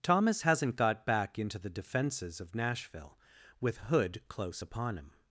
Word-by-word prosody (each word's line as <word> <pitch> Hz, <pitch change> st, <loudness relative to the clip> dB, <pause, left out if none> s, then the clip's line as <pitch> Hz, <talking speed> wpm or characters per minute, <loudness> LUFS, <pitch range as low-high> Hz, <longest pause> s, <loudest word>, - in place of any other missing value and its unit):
Thomas 210 Hz, +5 st, +5 dB
hasn't 150 Hz, -6 st, +4 dB
got 110 Hz, -2 st, +3 dB
back 110 Hz, -2 st, +1 dB
into 110 Hz, 0 st, -3 dB
the 105 Hz, -, -8 dB
defenses 130 Hz, -, -3 dB
of 90 Hz, +1 st, -13 dB
Nashville, 115 Hz, -, -4 dB, 0.4 s
with -, -, -1 dB
Hood -, -, +3 dB
close -, -, -6 dB
upon 115 Hz, -3 st, -4 dB
him. 75 Hz, -2 st, -15 dB
115 Hz, 160 wpm, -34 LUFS, 100-130 Hz, 0.4 s, Thomas